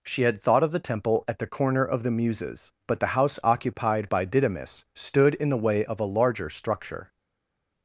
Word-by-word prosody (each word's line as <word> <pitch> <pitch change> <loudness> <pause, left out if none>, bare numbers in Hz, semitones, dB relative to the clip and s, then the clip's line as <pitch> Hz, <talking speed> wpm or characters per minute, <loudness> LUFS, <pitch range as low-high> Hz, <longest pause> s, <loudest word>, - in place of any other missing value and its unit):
She 130 - -1
had 115 -4 +1
thought - - +5
of 160 - +2
the 180 - -1
temple 110 -4 -1
at 120 -3 -4
the - - -5
Corner 135 -1 0
of 130 -1 -2
the 125 - -2
Muses, 115 -2 -4 0.2
but - - -1
the - - 0
house 135 +2 +2
occupied 115 -3 0
by 90 - 0
Didymus 95 -2 -1
stood 140 +1 +3
in 150 0 -2
the 130 -5 -1
way 105 -1 +2
of 110 -2 -7
a 105 -2 -2
larger 115 +3 +1
structure. - - -7
120 Hz, 200 wpm, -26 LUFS, 110-135 Hz, 0.2 s, thought